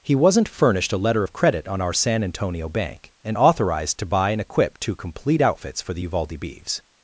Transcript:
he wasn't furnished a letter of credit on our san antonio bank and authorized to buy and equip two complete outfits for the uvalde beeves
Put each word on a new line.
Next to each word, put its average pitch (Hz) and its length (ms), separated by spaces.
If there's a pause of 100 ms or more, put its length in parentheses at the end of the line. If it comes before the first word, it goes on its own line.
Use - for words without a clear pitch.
he 143 120
wasn't 185 340
furnished 101 420
a 104 60
letter 107 260
of 95 120
credit 107 340
on 95 140
our 87 120
san 110 300
antonio 87 460
bank 82 420 (120)
and 107 140
authorized 101 640
to 104 60
buy 95 260
and 107 80
equip - 400
two 98 160
complete 139 460
outfits 87 400
for - 120
the 87 100
uvalde 82 380
beeves - 440 (200)